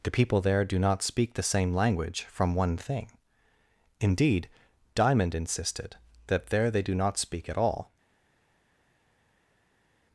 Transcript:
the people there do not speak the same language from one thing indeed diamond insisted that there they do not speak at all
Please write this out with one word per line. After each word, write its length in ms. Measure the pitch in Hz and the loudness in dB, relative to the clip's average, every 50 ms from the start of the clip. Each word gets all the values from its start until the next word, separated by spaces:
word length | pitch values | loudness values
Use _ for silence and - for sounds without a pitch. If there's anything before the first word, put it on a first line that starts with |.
| - | -6
the 80 | 98 | -2
people 300 | - - 120 - 107 98 | 2 2 2 4 2 2
there 240 | 92 98 98 98 101 | 2 2 2 2 0
do 140 | 95 98 92 | 0 0 2
not 240 | 95 98 98 92 - | 2 2 2 0 -4
speak 300 | - - 123 120 113 _ | -4 0 -2 -2 -2 _
the 100 | - 95 | -6 -4
same 300 | - - 98 92 90 90 | -2 0 0 0 2 2
language 500 | 92 101 120 104 82 78 80 85 - - | 2 2 2 0 0 -2 -6 -6 -10 -12
from 320 | - - - 98 90 87 | -12 -2 0 0 2 2
one 220 | 90 92 87 82 | 2 0 0 0
thing 340 | 82 - - 139 117 110 - - _ _ _ _ _ _ _ _ _ _ _ _ _ _ _ _ _ | -4 -4 -6 -6 -6 -8 -10 -18 _ _ _ _ _ _ _ _ _ _ _ _ _ _ _ _ _
indeed 500 | 110 101 92 92 147 156 107 90 90 - - - - _ _ _ _ _ _ | 0 2 2 4 4 2 2 0 -2 -6 -18 -20 -20 _ _ _ _ _ _
diamond 400 | - 110 131 139 113 92 87 82 | 2 4 4 4 4 2 0 -2
insisted 600 | 82 82 - - - 87 - - - - - - - - - - - - | -4 -4 -4 -6 -6 -6 -6 -8 -8 -12 -12 -16 -20 -20 -20 -20 -20 -4
that 200 | - 95 87 - | -2 -2 -2 0
there 240 | - 107 104 113 120 | -2 0 0 0 2
they 100 | 107 101 | 0 0
do 140 | 95 - 92 | 0 0 0
not 220 | 92 95 101 101 | 0 0 0 -2
speak 300 | - - - - 85 - | -4 -6 -6 -8 -10 -8
at 100 | - 82 | -6 -2
all 340 | - 113 107 - - - _ _ _ _ _ _ _ _ _ _ _ _ _ _ _ _ _ _ _ _ _ _ _ _ _ _ _ _ _ _ _ _ _ _ _ _ _ _ _ _ _ _ _ _ _ | 0 0 0 0 -4 -10 _ _ _ _ _ _ _ _ _ _ _ _ _ _ _ _ _ _ _ _ _ _ _ _ _ _ _ _ _ _ _ _ _ _ _ _ _ _ _ _ _ _ _ _ _